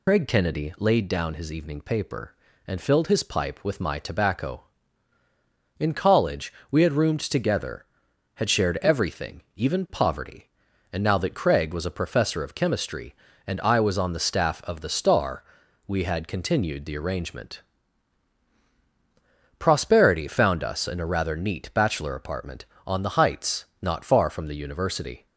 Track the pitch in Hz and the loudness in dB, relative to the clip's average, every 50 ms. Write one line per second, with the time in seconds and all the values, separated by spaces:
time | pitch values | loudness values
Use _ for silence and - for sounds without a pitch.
0 | _ 185 202 214 143 - - 107 90 82 76 76 76 78 - - 101 110 113 117 | _ 4 4 4 2 2 2 2 2 2 -2 -4 -6 -6 -6 -2 2 2 2 2
1 | 101 87 92 87 82 82 78 78 87 78 78 80 76 78 76 73 - - 117 110 | 2 0 -2 -2 -2 -4 -4 -6 -8 -8 -8 -8 -8 -10 -12 -12 -6 -4 -4 -4
2 | - - - 53 55 - _ _ _ _ _ _ _ - 95 92 - - 139 160 | -4 -6 -8 -12 -12 -12 _ _ _ _ _ _ _ -8 -8 -4 2 2 2 2
3 | 160 - 208 - - _ - 80 71 69 65 - - 101 - - 95 78 71 73 | 4 2 0 0 0 _ -4 -2 -2 -2 -6 -6 -6 -6 -4 -2 -4 -4 -4 -4
4 | _ - 85 98 104 98 90 - - 67 64 - _ _ _ _ _ _ _ _ | _ -6 -2 2 2 2 2 0 -6 -8 -8 -10 _ _ _ _ _ _ _ _
5 | _ _ _ _ _ _ _ _ _ _ _ _ _ _ _ _ 156 160 151 - | _ _ _ _ _ _ _ _ _ _ _ _ _ _ _ _ -2 -2 -2 2
6 | - 196 196 151 92 73 71 71 - - _ - - _ - 151 175 170 120 147 | 4 6 6 6 4 2 -4 -6 -10 -12 _ -20 -10 _ 2 4 4 4 4 2
7 | 160 160 156 143 - - - 139 101 107 104 87 76 64 55 - _ _ _ _ | 2 2 0 -2 -4 -2 -2 0 2 2 0 0 -2 -6 -10 -12 _ _ _ _
8 | _ _ _ _ _ _ _ - 117 107 - - 98 87 85 - - 156 156 127 | _ _ _ _ _ _ _ -4 -2 0 2 2 2 2 0 2 2 2 2 2
9 | 101 82 - - - 55 - - _ _ _ - 110 135 165 190 180 - - - | 0 -2 -2 -8 -12 -12 -12 -18 _ _ _ -2 0 0 0 -2 -4 -6 -2 0
10 | - 85 76 76 - - - - _ _ _ _ _ _ _ _ _ _ - 92 | 0 0 0 -2 -8 -10 -12 -20 _ _ _ _ _ _ _ _ _ _ -4 0
11 | 104 107 101 92 90 87 - - - 180 170 104 82 78 85 85 82 87 - - | 2 2 4 4 2 -2 -4 0 2 2 4 4 2 0 -4 -4 -4 -4 -4 -4
12 | 95 - - 127 110 - - 85 71 69 - - 175 180 139 - - - - 69 | -6 0 2 0 0 2 -2 -4 -6 -6 -4 -4 -2 -2 0 -2 -4 -6 -8 -10
13 | - - _ _ _ _ _ _ _ - 98 90 - 107 120 117 110 104 90 98 | -12 -14 _ _ _ _ _ _ _ -8 -6 0 2 2 4 4 4 2 2 2
14 | 92 90 85 78 - - - 98 87 80 78 - - - 87 76 76 - - - | 0 -2 -2 -2 -4 -2 0 0 0 0 -2 -4 -8 -10 -10 -8 -8 -6 -6 0
15 | - 196 175 95 69 67 65 - _ _ _ _ _ _ _ _ _ - 98 95 | 2 4 4 4 2 -2 -8 -10 _ _ _ _ _ _ _ _ _ -4 -2 -2
16 | 87 90 87 82 80 - - 92 85 - 175 143 92 80 71 71 73 78 76 73 | 0 0 -2 -4 -4 -6 -8 -6 -2 0 0 0 0 -2 -4 -6 -8 -8 -8 -4
17 | 76 90 95 92 85 - - 62 - - - - _ _ _ _ _ _ _ _ | -4 -2 -2 -2 -4 -6 -8 -12 -14 -14 -18 -20 _ _ _ _ _ _ _ _
18 | _ _ _ _ _ _ _ _ _ _ _ _ _ _ _ _ _ _ _ _ | _ _ _ _ _ _ _ _ _ _ _ _ _ _ _ _ _ _ _ _
19 | _ _ _ _ _ _ _ _ _ _ _ _ - 170 151 143 - - 220 226 | _ _ _ _ _ _ _ _ _ _ _ _ 4 4 4 4 4 4 6 8
20 | 196 110 87 80 76 71 - - 113 98 90 80 73 52 - - - - - 90 | 8 6 6 2 -2 -4 2 2 4 4 4 0 -4 -6 -6 -6 -6 -6 -4 -4
21 | 85 82 90 82 80 80 78 80 92 104 92 - - - _ 107 107 110 - - | -2 -2 0 0 0 -2 -2 -4 -4 -4 -4 -6 -10 -4 _ 2 2 2 0 -4
22 | 78 71 65 - _ - 78 62 - 69 65 - - _ _ _ _ - 95 95 | -6 -6 -6 -8 _ -8 -8 -8 -8 -12 -14 -14 -16 _ _ _ _ -4 -2 -2
23 | 95 98 - 160 160 98 - - - - - - - _ _ _ - 92 82 - | -2 0 4 4 4 4 2 -2 -4 -4 -4 -4 -8 _ _ _ -4 -4 -4 -4
24 | - - 135 117 87 78 - - 80 76 73 73 71 71 71 85 92 95 - - | 2 4 4 4 4 2 -2 -6 -6 -6 -6 -6 -8 -8 -4 -4 -2 -2 -2 -4
25 | - 71 62 - _ _ _ | -6 -8 -10 -14 _ _ _